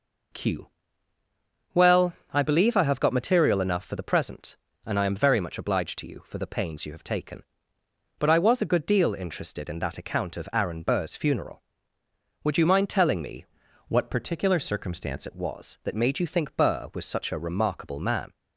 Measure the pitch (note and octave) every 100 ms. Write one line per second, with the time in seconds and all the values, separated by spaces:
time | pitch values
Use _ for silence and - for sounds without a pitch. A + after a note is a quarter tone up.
0 | _ _ _ - A#2 D#2+ - _ _ _
1 | _ _ _ _ _ _ _ F3 F3+ F3+
2 | F3+ - _ C#3+ C#3 D3+ A3 A3+ C#3+ C3+
3 | C3 A#2+ - F3+ C#3+ G2 F#2+ F2+ - F#2
4 | - E3+ - - - - _ _ - G2+
5 | G2 G2 C#3 B2 E2+ - G2 F#2+ F2+ -
6 | F#2 - - F#2+ F#2 - F2+ D#2 D#2 D#2
7 | - G#2 - - _ _ _ _ _ _
8 | _ _ D3+ E3 G3 B3 F3 F3 D#3 G#3
9 | C#3+ G2 F2+ - E2 - D2+ E2 F2 F2
10 | - C3+ F#2 F2 E2 A2+ F#2+ E2 E2 A#2
11 | D#2+ - D3+ A#2+ - - _ _ _ _
12 | _ _ _ _ D3+ D3+ E3 F#3+ G3 G3+
13 | E3+ F#2+ C2 B1 - _ _ _ _ A#2
14 | - B2 - E3+ G3 F3 - G#2 F#2 F2
15 | D2+ C#2 - F2+ F2 - - - - G#2+
16 | A#2+ C#3 F3 F3 D#3 - C#3 C#2 A#1+ -
17 | - - - E2 E2 F#2 G#2 - - C#2+
18 | G2 A2 G1+ _ _